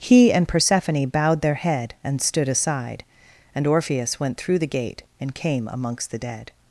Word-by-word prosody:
He 245 -1 +8
and 175 -2 +2
Persephone 165 -3 +2
bowed 155 +2 +1
their 150 -1 +1
head 145 -6 -3
and 140 -1 -3
stood 145 +1 +1
aside, 130 -1 -1 0.5
and 140 +2 -2
Orpheus 145 -6 0
went 135 -4 -3
through 180 0 -1
the 165 - -1
gate 130 -6 -6 0.2
and 135 -1 -7
came 135 -9 -3
amongst 120 -1 -6
the 115 - -7
dead. 115 -1 -11
140 Hz, 180 wpm, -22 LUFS, 125-160 Hz, 0.5 s, He